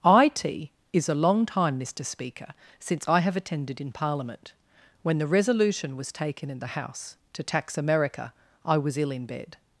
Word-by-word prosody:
I 215 Hz, -, +10 dB
T 155 Hz, -, -5 dB, 0.2 s
is 175 Hz, -6 st, +2 dB
a 160 Hz, -, +1 dB
long 185 Hz, +9 st, +5 dB
time, 175 Hz, -10 st, +1 dB
Mister 130 Hz, +3 st, -7 dB
Speaker, 125 Hz, -1 st, -8 dB, 0.2 s
since 175 Hz, -4 st, -4 dB
I 170 Hz, +3 st, +6 dB
have 190 Hz, +2 st, +1 dB
attended 145 Hz, -8 st, -5 dB
in 140 Hz, -2 st, -7 dB
Parliament. 140 Hz, -3 st, -5 dB, 0.5 s
When 165 Hz, -2 st, +2 dB
the 150 Hz, -, 0 dB
resolution 205 Hz, -, +3 dB
was 135 Hz, 0 st, -7 dB
taken 150 Hz, 0 st, -6 dB
in 135 Hz, -, -8 dB
the -, -, -8 dB
House -, -, -8 dB, 0.2 s
to -, -, -7 dB
tax -, -, -2 dB
America, 150 Hz, -1 st, 0 dB, 0.3 s
I 155 Hz, -1 st, +4 dB
was 145 Hz, -1 st, -2 dB
ill 150 Hz, -2 st, 0 dB
in 125 Hz, -2 st, -7 dB
bed. -, -, -11 dB
155 Hz, 185 wpm, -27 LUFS, 140-175 Hz, 0.5 s, I